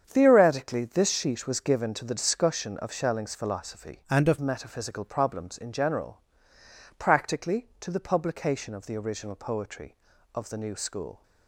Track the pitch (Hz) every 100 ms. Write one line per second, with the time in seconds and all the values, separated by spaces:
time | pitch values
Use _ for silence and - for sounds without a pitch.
0 | _ 262 269 233 175 135 - 120 120 170
1 | 202 - 151 120 - 123 - 127 113 107
2 | 120 117 - - 170 - 110 101 113 -
3 | 131 110 107 - 107 95 - - - 65
4 | _ 135 147 143 139 127 117 - 113 107
5 | 101 - 139 92 87 - 120 117 147 135
6 | 62 - _ _ _ _ - - - _
7 | - 151 - 156 - 220 - _ - 180
8 | - 175 165 - 156 135 - 104 - 107
9 | 107 107 107 98 - 110 101 - 69 _
10 | _ _ _ - - 110 107 98 - 101
11 | 71 50 _ _